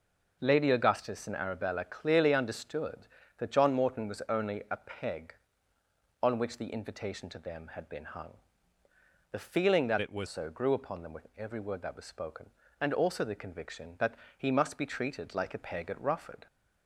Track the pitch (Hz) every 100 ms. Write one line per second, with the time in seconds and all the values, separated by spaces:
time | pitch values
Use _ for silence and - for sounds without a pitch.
0 | _ _ _ _ 127 147 147 123 117 101
1 | - 95 - 101 95 87 95 90 90 -
2 | 151 160 151 139 113 - - 151 131 -
3 | - - - _ 117 139 139 131 127 127
4 | 107 101 - 110 104 104 - 95 - -
5 | 123 80 80 - _ _ _ _ _ _
6 | _ _ 123 117 120 - 110 110 104 -
7 | 101 95 92 85 87 82 82 - 82 76
8 | 76 85 78 - _ _ _ _ _ _
9 | _ _ _ 107 - 170 190 185 120 107
10 | 104 101 95 - 80 80 131 135 - 92
11 | 82 80 - - 107 113 101 92 85 -
12 | - - 82 - - _ _ _ 143 -
13 | 175 - 127 101 98 87 78 - 85 85
14 | 113 - - _ 135 131 147 - 143 -
15 | 127 113 85 92 92 110 - 87 87 98
16 | 127 165 - - - _ _ _